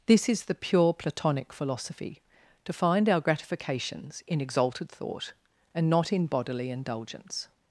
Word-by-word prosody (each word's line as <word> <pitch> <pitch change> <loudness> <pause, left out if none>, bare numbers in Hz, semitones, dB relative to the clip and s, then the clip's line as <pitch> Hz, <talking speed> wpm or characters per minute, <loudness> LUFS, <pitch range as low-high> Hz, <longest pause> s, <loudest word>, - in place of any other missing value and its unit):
This 225 -3 +8
is 230 -5 +1
the 190 - -2
pure 170 -3 +5
Platonic 155 -4 -2
philosophy: 135 -4 -6 0.4
to - - -5
find 180 +5 +4
our 185 -6 +5
gratifications 155 -3 -3
in 160 -5 -1
exalted 130 -1 0
thought - - -8 0.4
and 165 -1 +3
not 165 +3 +4
in 185 -4 +2
bodily 130 -3 -2
indulgence. 120 -3 -7
155 Hz, 140 wpm, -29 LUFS, 130-175 Hz, 0.4 s, This